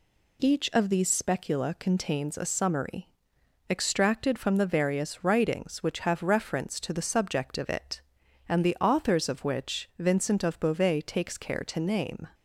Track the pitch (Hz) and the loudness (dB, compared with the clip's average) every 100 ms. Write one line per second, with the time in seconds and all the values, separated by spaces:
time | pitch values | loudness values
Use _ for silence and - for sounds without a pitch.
0 | _ _ _ _ 262 285 - - 202 190 | _ _ _ _ 2 2 2 0 2 2
1 | 185 - - 185 - 143 131 170 - 185 | 2 0 0 -2 0 -2 -2 -2 0 0
2 | - 147 147 - - - 190 151 - - | 0 -2 -2 -6 -4 0 0 0 -4 -8
3 | - _ _ _ _ _ _ 185 - - | -12 _ _ _ _ _ _ -4 -2 2
4 | 196 226 269 233 202 196 196 160 143 143 | 2 2 -2 0 2 2 2 2 2 0
5 | 151 - 175 226 208 - - - 165 - | -2 -2 2 4 2 0 -8 -4 -4 -2
6 | 175 170 170 214 - 139 - - - 170 | -2 0 2 0 0 -4 -4 -8 -4 -4
7 | - 233 202 135 131 - 139 - - - | 0 -2 0 -2 -4 -6 -4 -6 -6 -14
8 | _ _ _ _ - 175 175 - 190 302 | _ _ _ _ 0 2 2 2 2 2
9 | - 170 - 123 143 127 - - - - | 2 2 0 -4 -2 -2 -4 -8 -8 -2
10 | 175 185 - 202 170 - 160 160 185 151 | 2 2 2 0 0 0 -2 2 2 2
11 | - 190 175 - - - - - 165 214 | -2 -4 -4 -8 -6 -6 -4 -2 0 0
12 | 143 - 160 _ | -2 -8 -14 _